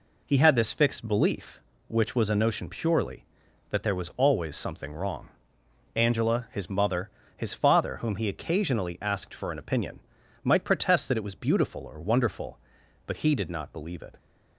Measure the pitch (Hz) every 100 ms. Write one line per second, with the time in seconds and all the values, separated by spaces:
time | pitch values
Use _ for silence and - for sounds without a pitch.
0 | _ _ _ 135 156 127 113 - 147 -
1 | 110 104 170 - - - _ _ _ 113
2 | 107 123 104 104 113 - 82 - 160 160
3 | 69 62 _ _ _ _ _ 101 107 92
4 | 85 - 147 107 82 76 95 80 73 76
5 | 95 71 - _ _ _ _ _ _ 113
6 | 117 117 113 117 117 104 92 98 101 90
7 | 95 _ _ - 110 - 139 170 101 65
8 | 117 101 110 - - 180 196 117 90 87
9 | 101 101 - - 92 76 - 127 92 -
10 | _ _ _ _ 123 175 - 185 - 180
11 | - 113 101 - 123 185 131 78 64 73
12 | 82 123 120 - 67 - _ _ _ _
13 | - 95 156 139 85 82 73 80 78 87
14 | 50 - _ _ _